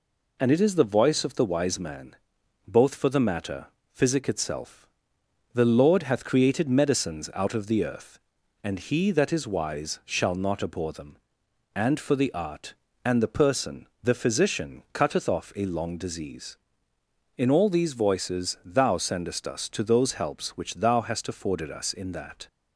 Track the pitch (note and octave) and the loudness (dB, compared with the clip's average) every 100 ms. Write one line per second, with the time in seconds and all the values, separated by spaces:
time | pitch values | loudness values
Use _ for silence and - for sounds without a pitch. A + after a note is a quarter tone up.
0 | _ _ _ _ B2+ D#3 G#3 F#3 A#2 G#2 | _ _ _ _ 2 4 4 4 4 6
1 | C3 D#3 D3 - A2+ E2+ F2+ F2+ F2 C3+ | 4 2 -4 -2 0 0 -2 -2 -8 -10
2 | B2+ - _ _ _ _ - A2 C#3 - | -16 -20 _ _ _ _ 2 4 4 2
3 | C#3 C3+ A2+ E2 - C#2+ - _ _ - | 0 2 2 0 -6 -10 -12 _ _ 0
4 | B2+ C3+ - G#2+ - C2+ A#2+ - _ _ | 2 2 -2 -4 -4 -6 -10 -20 _ _
5 | _ _ _ _ _ A#2+ A#2+ A#2 C#3+ F#3+ | _ _ _ _ _ 2 4 6 6 4
6 | C3 B2 - C3 C3 C3+ D3 B2+ C#3+ B2+ | 0 -4 0 4 4 2 2 2 4 0
7 | - D#2 D2 - G2 A#2 G2+ A2 D#2 - | -2 -8 -10 -4 -2 -2 0 0 0 -6
8 | - - _ _ _ _ G#2 F#2+ - D3+ | -18 -20 _ _ _ _ -8 -6 -2 0
9 | G3 D3+ C#3 E3 A2+ F2+ D#2 D2+ D#2 - | 2 2 2 0 -2 -4 -2 -6 -8 -10
10 | - - G2 F2+ G2 G2+ F#2+ F2+ D#2+ D2+ | -6 -2 0 0 -2 -2 -4 -6 -8 -8
11 | D2 - _ _ _ _ _ G2 A#2 D3+ | -18 -20 _ _ _ _ _ -2 0 0
12 | - C3+ C#3 E2+ D#2+ D2 - _ _ _ | 0 0 0 -2 -8 -10 -16 _ _ _
13 | B2 B2 A2 - C#3+ C3 - C#2 - _ | 0 2 2 4 2 2 -6 -12 -18 _
14 | B2 B2 B2+ A2+ G3 - C#2+ C2 _ - | -2 0 0 2 0 -2 -8 -12 _ 0
15 | C#3+ F#3+ - F2 - G#2 G2 E2 E2+ F2 | 2 2 0 -2 -4 -6 -4 -2 -4 -6
16 | F2+ E2 D2 B1 - - _ _ _ _ | -6 -8 -10 -12 -16 -18 _ _ _ _
17 | _ _ _ - B2+ D3+ G#3 F3 E3+ B2 | _ _ _ -2 2 4 4 2 -2 2
18 | G#2 F#2+ - F2+ F2+ - F#2 G2+ B2+ F2 | 2 2 -2 -4 -4 -8 -2 2 2 0
19 | - F#2 E2+ - - C#2 - - G#2+ A#2 | -2 -4 -4 -8 -10 -8 -8 -4 2 4
20 | C3 - D#2 C#2 - - F2 F2 A2 A#2+ | 2 -2 -6 -6 -10 -8 -10 0 2 2
21 | A2+ A2+ - - G2+ F2+ D2+ D2 - - | 0 -6 -6 -6 -4 -4 -4 -8 -8 -8
22 | F#2+ E2+ - - - _ _ | -8 -8 -12 -16 -20 _ _